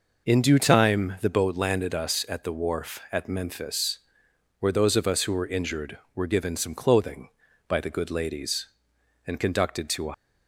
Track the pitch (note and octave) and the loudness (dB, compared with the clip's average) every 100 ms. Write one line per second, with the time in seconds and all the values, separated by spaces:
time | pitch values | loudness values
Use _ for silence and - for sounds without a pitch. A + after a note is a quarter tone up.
0 | _ _ - A#2+ B2+ C#3 - A2+ A2 G#2 | _ _ 2 4 6 6 8 8 8 4
1 | F#2+ F#2+ G#2+ G2+ F#2+ F2 F#2+ F#2+ F#2 F2 | 0 -2 0 2 0 0 0 0 -2 -4
2 | D#2+ - - F2+ F2+ D#2+ E2+ D#2+ - - | -4 -4 -6 -6 -6 -4 -2 -2 -6 -16
3 | - F#2 - F#2+ F2+ - D2+ - - - | -6 -6 -4 -6 -6 -8 -8 -4 -4 -6
4 | _ _ _ _ _ _ G2 G2 G#2 A2+ | _ _ _ _ _ _ 0 4 4 4
5 | - F2+ - F#2 F2+ F#2 E2 E2 D2 - | 0 -2 -2 -2 -2 -4 -4 -6 -8 -14
6 | _ - F2+ G2 F2 E2 E2+ D#2+ - A#2 | _ -6 -2 0 -2 -6 -8 -2 4 4
7 | D2+ C#2+ - _ _ _ _ E2+ E2 F2+ | 2 -12 -18 _ _ _ _ -2 -2 -6
8 | E2 E2 E2 D2+ C#2 - - _ _ _ | -4 -4 -4 -6 -6 -8 -8 _ _ _
9 | _ _ - F2 F#2+ F2+ F2+ - D#2 - | _ _ -10 -2 -2 0 0 -2 -6 -6
10 | D#2 D2+ _ _ | -6 -10 _ _